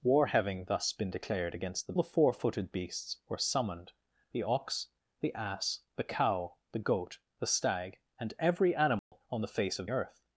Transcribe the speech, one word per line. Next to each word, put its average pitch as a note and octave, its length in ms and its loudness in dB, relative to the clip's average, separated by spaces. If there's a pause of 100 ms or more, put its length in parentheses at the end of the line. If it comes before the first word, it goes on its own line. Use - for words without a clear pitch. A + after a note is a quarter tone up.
War C3+ 240 6
having F#2+ 380 0
thus - 280 -2
been F#2+ 180 -2
declared F#2 420 -2
against F#2 320 -6
the - 80 -8
the - 140 2
four D3 240 6
footed G#2+ 400 -2
beasts - 460 -6 (100)
were D#3+ 80 -4
summoned: F#2 560 -2 (400)
the A2+ 100 -4
ox, - 460 -2 (320)
the - 140 -2
ass, G2+ 460 -4 (160)
the - 80 -4
cow, F#2+ 520 0 (160)
the A2 80 -2
goat, - 380 0 (200)
the A#2 80 -2
stag, F#2+ 520 -2 (200)
and A2+ 200 -4
every F3 360 4
animal C#3 460 0 (100)
on A2+ 120 -2
the A2 120 -6
face F#2+ 240 0
of F#2 120 -6
earth. A#2+ 320 -2 (140)